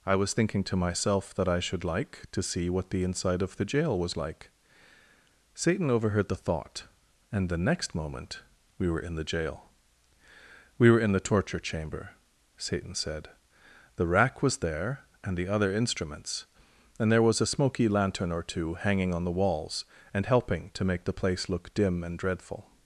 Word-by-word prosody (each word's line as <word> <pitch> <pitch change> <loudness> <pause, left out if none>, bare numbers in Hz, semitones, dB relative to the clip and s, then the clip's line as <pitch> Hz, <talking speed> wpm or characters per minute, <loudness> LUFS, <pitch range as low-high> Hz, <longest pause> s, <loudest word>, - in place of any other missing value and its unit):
I 95 +1 +3
was 100 +1 +2
thinking 110 -4 +1
to 95 - -3
myself 95 +2 +1
that 95 -2 +1
I 90 -1 +3
should - - -3
like - - -4
to - - -2
see 90 -1 -1
what 95 0 -2
the 95 -2 -1
inside 90 0 0
of 95 0 -6
the 100 - 0
jail 145 - +1
was 85 0 -2
like; - - -7 1.0
Satan 170 -4 +2
overheard 110 -4 +2
the - - -5
thought, - - -4 0.4
and 95 -3 -1
the 85 +1 -1
next 180 - +1
moment 75 -7 -7 0.4
we 90 - +1
were 80 0 -2
in 85 - -8
the 80 -1 -4
jail. 80 +1 -4 1.1
We 120 - +10
were 115 0 +9
in 110 -2 +3
the 95 -1 +1
torture 95 -3 +1
chamber, 80 -3 -7 0.4
Satan - - -5
said. 75 0 -4 0.7
The 90 - +1
rack 105 +9 +5
was 135 -3 +3
there, 100 - -4 0.2
and 95 -4 -4
the 90 +1 -2
other 100 -1 +2
instruments, 95 -8 -2 0.5
and 110 0 +4
there 115 0 +7
was 110 - +5
a 115 - +3
smoky 130 -4 +3
lantern 100 -3 +1
or 85 0 -2
two 80 -1 -4
hanging 95 0 +1
on 85 +1 -2
the 90 0 -2
walls 95 -5 0 0.3
and 100 0 +1
helping 115 -8 +1
to 100 - -3
make 90 -1 0
the 95 - -5
place 95 -1 0
look 90 -2 -5
dim 95 -5 +2
and 85 0 -7
dreadful. 95 0 -5
95 Hz, 185 wpm, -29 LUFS, 90-105 Hz, 1.1 s, We